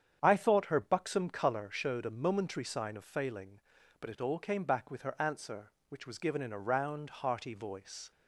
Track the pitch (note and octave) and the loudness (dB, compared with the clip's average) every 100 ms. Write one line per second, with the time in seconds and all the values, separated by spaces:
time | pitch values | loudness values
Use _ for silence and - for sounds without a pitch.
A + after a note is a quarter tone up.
0 | _ _ D#3+ G3 - G3+ - D3+ - F#3 | _ _ 6 6 6 6 6 0 4 2
1 | - G3+ F3+ - D3 A2+ G2+ - C#3+ A#2+ | 2 -2 -2 2 2 2 -6 -4 -2 -2
2 | A2+ A2 D#3+ G3 F#3+ - A#2+ B2+ A2 G#2+ | -4 0 0 2 0 -4 -4 -4 -4 -6
3 | - D3+ C3+ G#2 F#2+ G2 _ _ _ _ | -6 -4 -4 -6 -12 -18 _ _ _ _
4 | A2+ G#2 B2 E3 - G3+ C#3+ B2+ - B2+ | -10 -4 -2 -2 -2 -2 2 0 0 -8
5 | C3+ - D#3 D3 - G#2 G#2+ _ _ C#3+ | -8 -2 -2 -2 -8 -10 -12 _ _ -14
6 | B2 A2 D#3+ D3 B2+ G#2 G2+ C3 C#3+ D3+ | -12 -4 -2 -2 -4 -4 2 2 2 -6
7 | D3 - C3+ A#2+ - G#2 G#2+ G2 - - | -10 -4 -2 -2 -4 -8 -8 -8 -10 -14
8 | - _ | -16 _